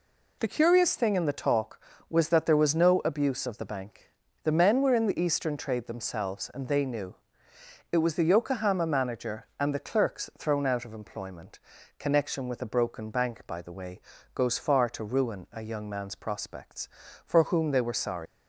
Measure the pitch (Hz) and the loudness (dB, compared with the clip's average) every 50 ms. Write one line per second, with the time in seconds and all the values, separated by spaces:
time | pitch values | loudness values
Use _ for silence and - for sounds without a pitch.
0 | _ _ _ _ _ _ _ _ - 208 - - 311 339 359 359 359 349 - - | _ _ _ _ _ _ _ _ -4 -4 2 2 4 6 6 6 4 4 2 0
1 | 233 214 202 185 170 147 135 - - 147 123 110 107 - - _ _ - - - | 0 2 2 2 0 0 -2 0 0 2 2 2 2 -2 -12 _ _ -20 -20 -20
2 | _ _ - 165 156 - 175 160 160 - 156 151 151 147 147 160 170 180 180 185 | _ _ 2 2 2 4 2 2 4 4 4 4 4 2 4 4 4 4 4 4
3 | - 160 143 147 143 139 127 - - 127 104 - 107 95 107 98 95 107 _ - | 0 -2 -2 0 0 0 0 -2 -6 -8 -6 -6 -8 -8 -6 -8 -8 -12 _ -20
4 | _ _ _ _ _ _ _ _ _ 160 156 165 175 196 233 262 277 269 254 226 | _ _ _ _ _ _ _ _ _ 0 4 4 4 4 4 4 2 2 2 2
5 | 226 214 - - 175 170 - - - 160 147 139 - - 127 123 117 - 113 120 | 2 0 0 0 0 0 -2 -2 -4 -4 -4 -4 -4 -2 -2 -2 -2 -6 -10 -8
6 | - - - 113 101 95 98 - - - - 139 131 123 147 143 143 131 120 110 | -8 -6 -4 -4 -4 -4 -4 -8 -10 -10 -8 -8 -4 0 0 0 0 0 -4 -4
7 | 98 92 - _ _ _ _ _ _ _ _ - - - - - _ _ - 170 | -6 -6 -10 _ _ _ _ _ _ _ _ -20 -20 -20 -20 -20 _ _ 0 2
8 | 160 165 156 - 160 160 185 226 233 - 262 202 226 208 190 185 170 165 151 135 | 2 2 0 2 2 4 4 2 2 0 -4 0 0 0 0 0 0 0 0 0
9 | 127 127 120 - - 113 107 110 - _ _ - 143 147 139 143 - - - 220 | 0 -2 -4 -6 -6 -8 -8 -8 -12 _ _ -4 -2 -2 -2 -4 -6 -2 0 2
10 | 196 135 - - - - _ _ - 156 147 143 143 135 127 120 - 113 107 110 | 2 2 0 -6 -12 -12 _ _ 0 0 0 2 2 0 0 0 -2 -6 -12 -12
11 | 104 - - 110 98 95 92 85 85 107 - - _ - - - - _ _ _ | -12 -10 -8 -8 -8 -8 -10 -12 -14 -16 -18 -20 _ -20 -20 -20 -20 _ _ _
12 | - 143 143 147 143 - - 139 131 123 123 - 123 110 - 123 120 117 - - | -2 2 2 2 2 0 -6 -6 -4 -6 -4 -6 -6 0 2 0 0 0 -2 -10
13 | 107 110 101 123 123 123 117 - - - 92 87 85 87 85 95 92 92 90 - | -10 -4 -2 -2 -2 -2 -4 -10 -10 -8 -8 -8 -8 -10 -10 -8 -8 -10 -10 -12
14 | _ - - - - _ _ - 127 123 - - - - 143 135 123 117 - - | _ -20 -20 -20 -20 _ _ 0 0 0 0 -2 0 2 2 2 2 0 -2 -8
15 | 110 104 120 135 131 120 104 95 87 _ - 113 110 110 113 107 107 104 104 101 | -6 -2 0 0 0 0 -4 -8 -10 _ -10 -10 -8 -6 -6 -6 -6 -6 -6 -6
16 | 98 95 - _ - - 104 - - - - 69 - _ - - - _ _ - | -6 -8 -10 _ -6 -6 -6 -6 -8 -12 -12 -14 -14 _ -14 -14 -14 _ _ -20
17 | - - - - _ _ - 165 156 - 180 165 160 151 135 131 120 120 117 - | -20 -20 -20 -20 _ _ 4 4 4 4 0 0 0 2 2 0 0 0 -4 -4
18 | - 110 92 87 82 - _ _ _ | -4 -4 -6 -6 -8 -12 _ _ _